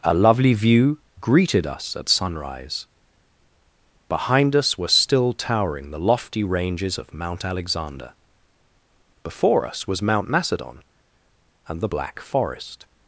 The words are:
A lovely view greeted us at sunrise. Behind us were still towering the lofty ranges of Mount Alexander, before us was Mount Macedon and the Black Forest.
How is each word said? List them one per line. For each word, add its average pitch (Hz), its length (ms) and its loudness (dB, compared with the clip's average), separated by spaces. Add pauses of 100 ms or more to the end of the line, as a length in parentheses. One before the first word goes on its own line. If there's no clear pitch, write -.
A 85 120 2
lovely 117 400 6
view 117 420 4 (220)
greeted 117 480 2
us - 280 -10
at - 140 -8
sunrise. 73 800 -4 (1200)
Behind 139 460 2
us 143 200 2
were 87 120 -6
still 123 440 2
towering 82 600 -2
the 76 80 -8
lofty 107 440 0
ranges 90 540 -2
of 67 160 -12
Mount 85 320 -8
Alexander, 82 640 -6 (1120)
before 185 440 2
us - 200 -10
was 95 140 -2
Mount 104 260 0
Macedon 87 520 -4 (880)
and 82 140 -6
the 110 60 -2
Black 71 360 -6
Forest. - 680 -4 (200)